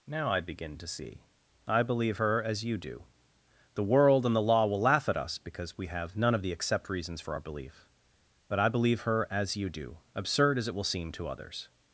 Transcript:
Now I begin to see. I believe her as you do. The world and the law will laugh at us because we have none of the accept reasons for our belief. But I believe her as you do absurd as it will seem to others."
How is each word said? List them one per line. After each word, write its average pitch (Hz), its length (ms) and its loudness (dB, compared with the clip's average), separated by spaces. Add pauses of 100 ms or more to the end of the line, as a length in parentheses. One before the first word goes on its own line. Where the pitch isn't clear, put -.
Now 147 240 -2
I 92 100 2
begin 80 380 -8
to 85 80 -10
see. 64 340 -12 (460)
I 113 160 2
believe 117 340 0
her 110 280 2
as 110 220 -4
you 113 120 -2
do. 62 280 -10 (720)
The 104 80 0
world 135 420 6
and 117 100 4
the 110 60 4
law 113 240 6
will 101 160 0
laugh 139 280 4
at 92 80 0
us - 220 -6
because - 380 -10
we 92 100 -6
have 87 300 -6
none 117 180 2
of 101 80 -2
the 92 100 -2
accept - 360 -2
reasons 87 320 -6
for 78 160 -6
our 80 80 -4
belief. 73 480 -12 (600)
But 98 100 0
I 104 100 4
believe 120 340 2
her 113 280 0
as 101 260 -2
you 98 120 -2
do 78 300 -10 (160)
absurd 143 440 2
as 113 100 -4
it 92 60 -6
will 98 100 -4
seem 82 280 -4
to 85 140 -8
others." - 420 -10 (240)